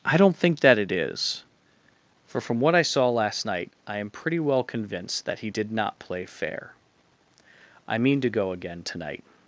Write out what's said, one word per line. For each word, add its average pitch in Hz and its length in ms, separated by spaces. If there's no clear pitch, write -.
"I 151 140
don't 190 200
think 170 240
that 123 180
it 101 120
is, - 520
for 127 140
from 117 180
what 156 160
I 175 60
saw 135 280
last 110 360
night 95 260
I 104 100
am 104 120
pretty 165 300
well 139 240
convinced 101 640
that - 140
he 110 100
did 107 240
not 110 280
play 90 260
fair. - 460
I 113 120
mean 135 220
to 127 80
go 101 240
again 87 320
tonight." 78 380